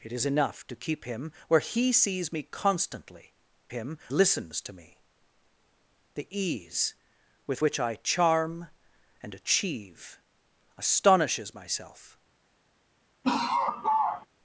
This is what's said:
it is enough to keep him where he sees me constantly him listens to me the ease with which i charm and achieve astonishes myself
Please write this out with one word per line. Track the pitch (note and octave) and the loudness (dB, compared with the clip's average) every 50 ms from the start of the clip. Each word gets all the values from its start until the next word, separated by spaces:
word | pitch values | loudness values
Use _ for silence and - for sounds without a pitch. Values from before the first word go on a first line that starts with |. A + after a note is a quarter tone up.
it | - A2+ | -8 -6
is | A#2 B2 A#2+ | -4 -2 0
enough | C#3+ C#3 D3 C#3+ - - - - | 2 4 2 2 2 -2 -10 -14
to | - A#2+ | -14 -14
keep | - - - D#3 - - | -10 -6 -6 -6 -6 -6
him | B2 A#2 A2 C#3+ D#3+ - - - | -8 -8 -8 -8 -10 -14 -16 0
where | _ E3 D#3 | _ 4 4
he | - - - A3+ B3 B3+ | 4 2 -2 0 2 4
sees | A#3+ - - G3+ F#3+ F#3 F3 - - | 4 4 2 2 0 -4 -4 -4 -4
me | D#3 C#3 | -6 -8
constantly | _ - - - G3 F#3+ E3+ - - - G2 - - F2+ E2 - - _ _ _ _ _ _ _ _ | _ -12 0 2 2 2 2 -4 -6 -6 -12 -12 -16 -20 -20 -20 -20 _ _ _ _ _ _ _ _
him | A#2+ A#2+ A2 C3+ D#3+ D3+ - - | -8 -6 -6 -6 -8 -10 -8 -2
listens | C3 D#3 G3 F#3 - C#3+ G2 D#2+ - - | 2 4 4 4 4 0 -4 -6 -10 -10
to | - - | -10 -10
me | G2 F2 E2 - - _ _ _ _ _ _ _ _ _ _ _ _ _ _ _ _ _ _ _ _ _ _ _ _ | -14 -14 -18 -20 -20 _ _ _ _ _ _ _ _ _ _ _ _ _ _ _ _ _ _ _ _ _ _ _ _
the | - D3 _ | -10 -10 _
ease | F#3+ G3+ G3 F3+ C#3+ G#2 F2 E2 - - - - - _ _ _ _ _ _ _ _ _ _ | -6 -4 -2 -2 -2 -4 -6 -8 -4 -4 -4 -4 -4 _ _ _ _ _ _ _ _ _ _
with | - C3 - | -6 -2 2
which | D3+ D3 - | 0 0 2
i | - B2+ A#2 A2+ | 0 -2 -4 -4
charm | - _ - - F3+ F3 E3 D#3+ D#3+ D#3+ D#3+ E3 E3+ E3+ - - _ _ _ _ _ _ _ _ _ | -4 _ -2 2 4 4 4 4 4 0 -2 -6 -10 -14 -16 -20 _ _ _ _ _ _ _ _ _
and | - A2 G2 | -12 -12 -12
achieve | G2 _ - - - - F#3 D3 A2+ G2+ F#2+ E2 - - - - - _ _ _ _ _ _ _ _ _ _ _ | -10 _ 0 0 0 0 -2 -4 -6 -8 -12 -18 -20 -20 -20 -20 -20 _ _ _ _ _ _ _ _ _ _ _
astonishes | - - - - - - G3+ F#3+ F3+ D#3 B2 - - G#2+ F#2+ - | -6 -2 0 0 6 8 8 8 8 6 2 0 -4 -6 -10 -12
myself | G2+ F#2 - - - E2+ E2+ - - - - - _ _ _ _ _ _ _ _ _ _ _ _ _ _ _ _ _ _ _ _ _ _ C4 - - - - - - G#3+ A3+ G#3+ A3 - - G#3+ A3 G#3+ - - - - _ _ _ | -16 -8 -8 -8 -8 -8 -14 -18 -20 -20 -20 -20 _ _ _ _ _ _ _ _ _ _ _ _ _ _ _ _ _ _ _ _ _ _ 0 0 2 0 0 0 0 0 0 -4 -2 0 2 2 2 2 0 -2 -6 -12 _ _ _